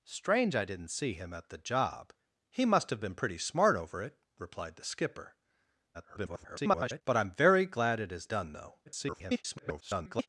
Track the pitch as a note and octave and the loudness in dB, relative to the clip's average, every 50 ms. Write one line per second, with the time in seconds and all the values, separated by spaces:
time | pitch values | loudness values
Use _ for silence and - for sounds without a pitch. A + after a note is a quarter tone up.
0 | _ - - - - - G3+ B3 B3+ G#3 C3 A2+ G2 F#2+ G2 F2 F2 E2 - - | _ -14 -14 -6 0 2 4 4 4 4 2 2 0 0 -4 -8 -8 -8 -6 -4
1 | D3+ C3 F#2 E2 F#2+ E2+ E2+ E2 - _ - E2 _ - A#2 C3+ B2+ F2 - A#1 | -2 -4 -4 -4 -8 -8 -10 -12 -12 _ -16 -12 _ 0 2 2 2 2 -2 -8
2 | - _ - _ _ _ _ _ _ _ _ - C4 A#3 G3+ F3 - - C3+ G#2 | -14 _ -20 _ _ _ _ _ _ _ _ 2 4 6 6 6 4 2 -4 -2
3 | G#2+ F#2+ F2+ - - G#2+ F2 E2 - - - D#3+ G3 G#3+ D3+ F2+ E2 E2 - F2+ | -2 -6 -2 -2 -2 -2 -2 -4 -6 -4 2 6 6 6 6 4 -2 -6 -6 -8
4 | G#2 C3+ - _ _ _ _ _ G2 - - - E2+ E2 D#2+ - - - - - | -8 -8 -10 _ _ _ _ _ -14 -10 -8 -8 -8 -8 -8 -10 -10 -10 -4 -4
5 | E3+ - - - D2 - _ _ _ _ _ _ _ _ _ _ _ _ _ E2+ | -4 -4 -4 -10 -16 -16 _ _ _ _ _ _ _ _ _ _ _ _ _ -18
6 | - _ - - G2 F2+ F2 - - - - - D3 G3 F#3 - B2+ B2 C3 D#3+ | -16 _ -6 -6 -6 -6 -6 -12 -12 -14 -8 -2 2 2 2 2 2 -4 -4 -4
7 | _ - A#2+ A2+ G#2 F#2+ F#2 - C#3+ F3+ F#3+ F#3 F#3+ F#3 - A#2 A#2 A#2 A2+ A2 | _ 2 2 2 2 0 2 6 6 8 8 6 4 2 0 2 2 2 2 0
8 | G#2+ F2 F2+ E2+ - - A2+ G#2 F2+ D#2 D2 - - - - _ _ - - - | -2 -6 -6 -10 -6 -4 -4 -4 -4 -4 -10 -12 -14 -16 -18 _ _ -14 -12 -6
9 | - C#3 - - F#2 F#2 - - - - - - - - D#2 D2+ - - G2+ F#2 | -6 -6 -6 -6 -4 -4 -4 -4 -4 -10 -12 -8 -8 -8 -8 -8 -4 -4 -2 -2
10 | D#2+ E2 - A2+ - | -2 -2 -4 -4 -2